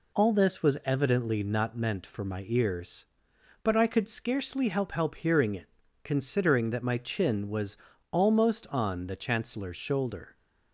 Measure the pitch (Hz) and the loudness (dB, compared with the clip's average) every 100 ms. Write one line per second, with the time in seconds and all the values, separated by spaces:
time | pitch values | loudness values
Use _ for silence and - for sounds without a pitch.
0 | _ - 220 208 190 - 147 135 - 131 | _ 2 4 6 4 4 2 2 -2 0
1 | 139 123 113 110 101 107 110 117 113 98 | 2 2 2 -2 0 0 -2 -2 -2 -2
2 | - - 98 92 98 120 110 90 - - | -8 -8 -6 -6 -2 0 0 -2 -8 -14
3 | - _ _ _ _ _ - 214 226 233 | -16 _ _ _ _ _ 0 2 2 2
4 | 208 - - 269 - 269 247 170 196 165 | 0 -6 -4 -4 -4 -2 -2 0 -4 -2
5 | 160 - 160 165 110 98 - _ _ _ | -4 -2 2 4 2 -2 -10 _ _ _
6 | - 143 135 202 180 131 113 120 123 120 | -2 -2 0 0 2 2 2 -2 -2 -2
7 | 123 - 170 104 101 107 98 - - _ | -4 -2 0 0 -2 -4 -4 -8 -20 _
8 | _ 165 202 220 226 220 - 135 104 90 | _ 0 4 4 2 0 -4 -2 -2 -2
9 | 90 95 - 113 110 110 92 85 - 139 | -6 -6 -4 -4 -4 -8 -8 -8 -4 -2
10 | 127 104 - _ _ _ _ | -2 -6 -14 _ _ _ _